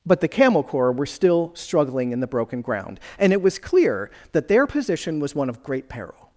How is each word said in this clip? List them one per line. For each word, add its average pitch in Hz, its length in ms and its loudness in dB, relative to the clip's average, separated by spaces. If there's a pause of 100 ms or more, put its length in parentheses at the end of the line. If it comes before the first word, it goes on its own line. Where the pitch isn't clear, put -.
But 175 160 4
the 165 60 0
Camel 220 360 4
Corps 127 300 0
were 135 140 -2
still 170 480 2
struggling 131 580 -2
in 120 80 -4
the 127 60 -2
broken 120 360 -4
ground, 98 380 -6 (180)
and 190 140 4
it 196 100 0
was 185 160 2
clear 135 520 0 (220)
that - 160 0
their 240 180 4
position 180 560 -2
was 143 140 -4
one 135 160 -2
of 113 140 -12
great 135 240 -6
peril. 107 300 -14 (200)